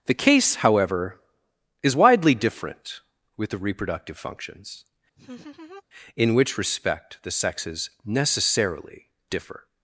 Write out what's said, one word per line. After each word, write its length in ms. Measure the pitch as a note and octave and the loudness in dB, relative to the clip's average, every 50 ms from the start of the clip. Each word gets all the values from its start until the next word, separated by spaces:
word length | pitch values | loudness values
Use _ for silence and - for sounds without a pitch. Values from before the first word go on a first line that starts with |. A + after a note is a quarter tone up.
| _ | _
The 80 | - C3 | -2 -2
case, 400 | - - C#4 C#4+ C4+ A3+ - - | 2 4 6 6 6 4 2 -2
however, 640 | - - A#2 G#2+ G2+ F#2+ F2 F#2+ F2 F2+ F#2+ - _ _ _ _ _ _ _ _ _ _ _ _ _ - | 4 4 4 6 6 2 0 0 -4 -4 -6 -8 _ _ _ _ _ _ _ _ _ _ _ _ _ -2
is 120 | C#3 | 0
widely 400 | B2 C#3+ G3 B3 B3 G#3 D#3+ D#3 | 4 6 6 6 6 6 4 2
different 680 | C3 G#2 A2+ A2 - - - D2+ D2 _ _ - - - _ _ _ _ _ _ _ | 2 4 0 -2 -2 -4 -12 -12 -12 _ _ -18 -18 -18 _ _ _ _ _ _ _
with 140 | - G#2+ - | -8 -6 -6
the 60 | - | -6
reproductive 600 | F#2+ F#2+ G2+ F#2+ - G2+ F2+ E2 E2 _ - D#2+ | -6 -4 -6 -4 -4 -4 -6 -6 -6 _ -14 -16
functions, 680 | - - - - - - - - - G2+ - - - _ _ _ _ _ _ _ _ - - B3 A#3+ - D4+ C#4 - D#4+ D#4 F#4 G4 _ _ _ - - - _ | -12 -12 -12 -12 -12 -16 -16 -16 -20 -20 -20 -20 -20 _ _ _ _ _ _ _ _ -20 -20 -20 -18 -20 -20 -20 -20 -20 -20 -20 -20 _ _ _ -20 -20 -18 _
in 180 | - A#2 A2+ A2+ | -2 0 2 2
which 220 | B2 C#3 - - | 2 0 0 -2
respect 600 | - G2 - - - _ F#2 D#2 D#2+ _ _ - _ | -6 -6 -6 -6 -4 _ -6 -6 -6 _ _ -20 _
the 100 | _ F2+ | _ -4
sexes 580 | - - - F#2 - - - E2+ D#2+ D#2+ - - _ _ _ | -2 0 -4 -4 -4 -6 -10 -10 -8 -10 -10 -12 _ _ _
necessarily 1040 | G#2 G#2+ C3+ C#3+ C#3+ - G#2+ - - - A#2+ G#2+ F#2+ E2 - - - - - _ _ _ _ _ _ | -2 -2 0 0 0 0 0 0 0 2 2 0 0 -2 -8 -14 -18 -20 -20 _ _ _ _ _ _
differ. 380 | - E2+ - - - - _ _ _ _ | -8 -8 -8 -10 -18 -18 _ _ _ _